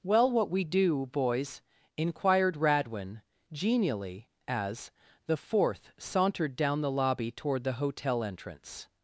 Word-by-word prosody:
"Well, 225 +7 +5
what 230 -3 +2
we 190 +2 +1
do, 170 -5 +2
boys?" 130 +1 -2 0.3
inquired 185 +2 +3
Radwin, 115 -10 0 0.3
genially, 145 - -1 0.2
as, 110 -3 -4 0.4
the 160 - +1
fourth 210 +7 0
sauntered 185 -7 0
down 145 0 +1
the 140 - 0
lobby 130 -3 0
toward 135 -1 -3
the 130 -1 -1
hotel 130 -2 -2
entrance. 100 -4 -10
145 Hz, 125 wpm, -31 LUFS, 125-185 Hz, 0.4 s, Well